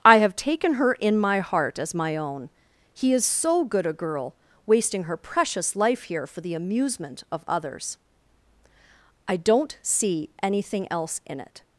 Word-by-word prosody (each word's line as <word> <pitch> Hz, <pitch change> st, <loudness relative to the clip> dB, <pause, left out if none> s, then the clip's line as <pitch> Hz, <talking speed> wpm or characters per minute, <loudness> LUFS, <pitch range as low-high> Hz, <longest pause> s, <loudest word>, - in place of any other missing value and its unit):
I 225 Hz, 0 st, +13 dB
have 210 Hz, -2 st, +3 dB
taken 320 Hz, +3 st, +1 dB
her 255 Hz, -2 st, +3 dB
in 215 Hz, 0 st, +2 dB
my 200 Hz, -1 st, +3 dB
heart 165 Hz, -5 st, -1 dB
as 155 Hz, -, -4 dB
my 160 Hz, -2 st, -2 dB
own; 140 Hz, -3 st, -7 dB, 0.4 s
he 260 Hz, -1 st, +1 dB
is 255 Hz, -3 st, +4 dB
so 335 Hz, +1 st, +3 dB
good 200 Hz, -, -1 dB
a 160 Hz, -, 0 dB
girl, 155 Hz, -5 st, -6 dB, 0.3 s
wasting 220 Hz, -3 st, +3 dB
her 165 Hz, 0 st, -5 dB
precious 195 Hz, -, -1 dB
life 235 Hz, +4 st, +2 dB
here 165 Hz, -3 st, -5 dB
for 175 Hz, -, -13 dB
the 175 Hz, -1 st, -6 dB
amusement 225 Hz, +10 st, -3 dB
of -, -, -6 dB
others -, -, -4 dB, 1.3 s
I 185 Hz, -, +2 dB
don't 225 Hz, -, +2 dB
see 175 Hz, -8 st, +1 dB
anything 195 Hz, -1 st, -2 dB
else 165 Hz, -1 st, -3 dB
in -, -, -10 dB
it. -, -, -16 dB
200 Hz, 170 wpm, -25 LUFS, 165-235 Hz, 1.3 s, I